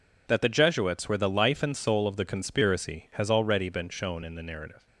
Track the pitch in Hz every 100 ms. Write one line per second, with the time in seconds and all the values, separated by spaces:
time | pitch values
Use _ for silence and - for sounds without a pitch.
0 | _ _ - 117 120 113 156 160 92 87
1 | - 104 98 101 113 143 147 135 - 107
2 | 101 98 95 98 - - 104 90 - 78
3 | - - 104 110 110 101 92 87 87 -
4 | 95 85 82 82 82 80 78 - _ _